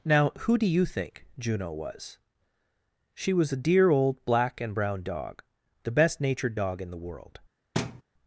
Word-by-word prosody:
Now, 150 -2 +5
who 230 +1 +3
do 225 - +1
you 180 -1 +3
think - - -8
Juno 110 -8 -4
was? 80 0 -10 1.0
She 190 - -2
was 165 -6 +2
a - - -1
dear 180 +7 +5
old 135 -2 +2
black 120 +1 +1
and 115 -3 -5
brown 100 -2 -2
dog, 95 - -8 0.4
the 115 - -4
best 160 +5 +4
natured 130 -4 -1
dog 95 -3 -3
in 90 -2 -9
the 85 -1 -11
world. 85 -1 -13
125 Hz, 165 wpm, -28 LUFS, 100-160 Hz, 1.0 s, Now